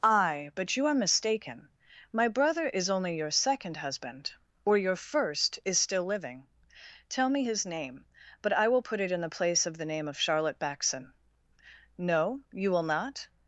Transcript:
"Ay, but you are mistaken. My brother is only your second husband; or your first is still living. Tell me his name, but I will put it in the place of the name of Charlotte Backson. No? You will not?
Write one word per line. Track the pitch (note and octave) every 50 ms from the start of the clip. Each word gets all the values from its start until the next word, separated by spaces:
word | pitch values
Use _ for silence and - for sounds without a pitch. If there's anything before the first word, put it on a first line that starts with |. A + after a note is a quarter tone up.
| -
"Ay, | A3 A3 G#3 F#3 E3 D3+ C#3+ D3 D3 _
but | F#3+ F#3+ - -
you | B3+ C#4
are | D4+ D4
mistaken. | C4+ G#3 - - - - A3 A3 A3 - C#3 A#2+ A#2+ - - _ _ _ - - - - _
My | - A3 A#3
brother | A#3+ G#3+ C4 C#4 D#4 D#4+ E4 D#4+
is | C#4+ - F#3+ F3+ F#3
only | G3 F#3+ F#3 F3 E3+
your | D#3+ D3+ D3+
second | - - - C4 C#4 C4+ - F3+ D#3
husband; | D3+ D3 C#3 C#3 - - B2 A#2 C3+ C#3+ - - _ _ _ _ _ _
or | G#3 G#3
your | G3+ F#3+ F#3 F#3
first | - - - - D4+ B3 E3 D3 - - - - - _
is | F#3+ F3+
still | - - - G3 F#3 F3
living. | F#3 G#3 G3+ E3 B2 B2+ C3 C3+ _ _ _ - _ - - - - - - _ _
Tell | - C4 C4 C4
me | C#4 C#4+
his | C4 A#3 A3 G#3 -
name, | F#3 E3 E3 D3 C3 B2+ C#3 - _ _ - - - - _
but | - G#3
I | G3 - G#3+ A#3
will | B3+ B3+
put | A#3 - A3 G3+
it | G3 F3+
in | F3+ F3
the | E3+ D#3+
place | - - F#3 F3 F3 E3+ -
of | E3+ D#3+
the | E3 D#3+
name | D#3 D#3 D#3 D3+
of | D3 C#3 -
Charlotte | - - D#3 D#3 D#3+ D#3 - _
Backson. | D#3 C#3+ C#3+ - - - - C3 B2+ C3 - _ _ _ _ _ _ _ _ _ _ - - - - _ _
No? | - F3+ F3 E3+ D#3+ D#3+ G3+ C4 C#4 - _
You | - F#3 F#3+ G3
will | F3+ E3+
not? | E3 D#3+ D3+ D#3+ G3 C4+ - - - _ _ _ _